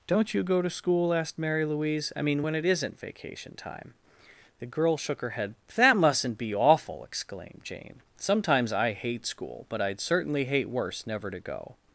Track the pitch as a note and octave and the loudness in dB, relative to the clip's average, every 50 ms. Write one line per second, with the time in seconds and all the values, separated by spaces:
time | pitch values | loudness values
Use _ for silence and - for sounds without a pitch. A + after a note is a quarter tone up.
0 | _ - F3 G#3+ A3 - - G3+ F#3+ F3+ F#3 F3+ F3 F3+ - - - F3+ F3 F3 | _ 2 2 2 2 2 0 0 2 2 2 2 2 0 -4 -2 0 2 2 4
1 | F3 E3+ E3+ E3 D#3+ D#3+ - - D#3+ D#3 D#3 D#3 D#3 D3+ D3+ D3+ D3+ D3+ D3+ D3+ | 4 2 2 0 0 -2 -6 -4 -2 0 0 0 0 0 0 0 0 0 0 -2
2 | D3 - - - C#3+ D3 C#3+ C#3+ D3 D#3 D#3 D#3 D#3 F3+ F#3 D#3+ C#3+ - - - | -2 -4 -4 -2 0 0 2 2 0 0 -2 0 2 2 2 2 0 -6 -6 -10
3 | - F#2+ - - - - - - - - - - - - - - - - - _ | -12 -12 -12 -12 -12 -12 -12 -12 -14 -14 -16 -12 -12 -12 -12 -12 -14 -16 -20 _
4 | _ _ _ _ - - - - - - _ _ B2 A#2+ - - D#3+ E3 D#3+ C#3+ | _ _ _ _ -20 -20 -20 -20 -20 -20 _ _ -14 -8 -2 0 2 2 2 0
5 | - - C#3+ - - A#2+ G#2 A#2+ G#2 G2+ G#2+ _ _ - - - B3 C4+ B3 G#3 | -2 -4 -4 -4 -4 -6 -4 -4 -4 -4 -6 _ _ -8 2 4 6 6 8 8
6 | E3 D3+ C3+ - - B2+ A2 A2+ A#2+ A2 G2+ G2+ A#2 C#3+ D#3+ - - - - B1+ | 6 6 6 4 -2 -2 -4 -4 -4 -2 0 4 8 8 8 6 4 -8 -12 -12
7 | B1+ - - - - - G2 F#2 F2+ - - - - - F#2 - - - - - | -12 -10 -10 -10 -10 -10 -12 -12 -12 -14 -18 -16 -12 -12 -12 -12 -12 -16 -18 -20
8 | _ _ _ - - - G3+ A3 G3+ - D3 C3 A#2+ A2 G#2+ G2 A2+ A#2+ G#2+ - | _ _ _ -6 0 2 2 2 4 4 4 4 4 2 2 0 0 0 -2 -2
9 | - A#2+ A#2+ A2+ - - - - F2+ C2 A#1+ A#1+ - _ A2+ G#2 G2+ G2 G2+ - | -4 -4 -4 -4 -6 -10 -8 -8 -10 -10 -10 -12 -10 _ -4 -2 -2 -2 -2 -4
10 | - - E3+ F3+ D#3 D3 D3 C#3+ C3+ B2+ C#3 C#3 G#2+ G#2 A#2 B2+ G2+ F2+ - - | -2 0 0 0 0 -2 -2 -2 0 0 0 0 0 0 -2 -2 -2 -2 -6 -8
11 | - A2+ A2 G#2 G#2+ G2 F#2+ F2+ - - C2+ G1+ G1+ - B2 _ _ _ | -6 -6 -6 -4 -4 -6 -8 -8 -8 -8 -8 -8 -10 -14 -16 _ _ _